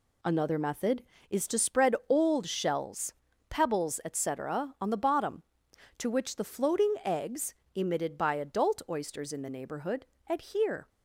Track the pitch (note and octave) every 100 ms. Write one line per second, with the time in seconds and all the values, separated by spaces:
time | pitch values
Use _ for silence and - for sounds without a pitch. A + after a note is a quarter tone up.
0 | _ _ F3 E3 D#3 D#3 D3 D3 G#3 B3
1 | - - - G3+ - A3+ - B3+ C4 A3+
2 | - C#4+ D#4+ D4+ F3 - E3 C#3+ C3+ -
3 | - _ _ _ _ - D#4 G#3 E3 -
4 | E3 - F3+ C#3+ C#3 G3 C#4 - G3 G#3+
5 | C4+ C#4+ F#3 D#3+ _ _ _ - - -
6 | A#3+ B3 B3+ - G#3 - C#4 F4+ G#4 G#4
7 | - D#3+ F3 C4+ - - _ F#3+ F#3+ E3+
8 | E3 D3+ D#3+ D3 C#3+ D#3 E3+ G#4+ - D#3+
9 | D3 - C#3+ C#3+ C3+ C3 C3 D3+ D#3 B3+
10 | - _ - E4 - G4+ G#4+ F#3+ - _